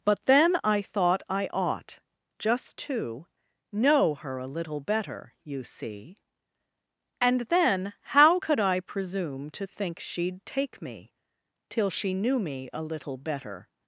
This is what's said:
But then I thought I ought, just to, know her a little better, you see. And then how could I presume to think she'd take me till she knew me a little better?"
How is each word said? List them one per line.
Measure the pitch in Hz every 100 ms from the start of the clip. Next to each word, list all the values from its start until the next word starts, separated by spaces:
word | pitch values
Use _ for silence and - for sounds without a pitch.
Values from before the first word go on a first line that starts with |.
But | - 202
then | - 277 339 370
I | 214 208
thought | 202 208 180 190 -
I | 196 202
ought, | 190 175 98 - - _ _ _ _
just | 220 240 - -
to, | - 254 131 117 175 _ _ _ _
know | 202 262 302 180
her | 143 147 131
a | 131
little | 151 160 147
better, | 143 214 185 104 - _
you | 156 139
see. | 120 - 120 104 127 202 _ _ _ _ _ _ _ _ _ _
And | 247 254
then | 233 349 294 190 190 - -
how | 277 302 359
could | - 269
I | 196 185
presume | - 196 185 196 165 135 147
to | - 196
think | - 185 165
she'd | - - 175 185
take | - - 277 -
me | 139 104 95 _ _ _ _ _ _
till | - 202
she | - 196
knew | 185 220 269
me | 175 131 131
a | 156
little | 156 156 - 131
better?" | 147 143 117 95 104 _